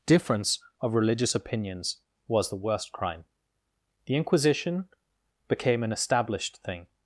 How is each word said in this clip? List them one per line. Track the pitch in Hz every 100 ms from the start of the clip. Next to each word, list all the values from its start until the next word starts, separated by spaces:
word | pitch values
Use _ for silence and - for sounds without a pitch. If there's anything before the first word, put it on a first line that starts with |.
Difference | - 175 - 107 104 - - _
of | 120
religious | 113 110 117 123
opinions | 110 - 113 101 90 87 - _ _ -
was | 113 92
the |
worst | 98 104 104 -
crime. | - 92 80 - _ _ _ _ _ _ _
The | -
inquisition | 139 160 170 147 139 175 180 185 _ _ _ _ _ _
became | 117 131 120
an | 113
established | 107 - 123 113 101 - -
thing. | - 90 87 _